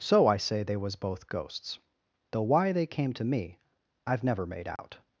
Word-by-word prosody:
So 210 0 +8
I 105 -1 +7
say 105 +1 0
they 105 0 -2
was 100 0 -4
both 95 -2 -6
ghosts; - - -6 0.5
though 110 - 0
why 155 - +5
they 170 -3 +1
came 140 -4 -1
to 115 - -5
me, 110 - -2 0.5
I've 125 -1 0
never 115 -8 +1
made 85 0 -9
out." - - -10
110 Hz, 195 wpm, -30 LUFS, 100-135 Hz, 0.5 s, So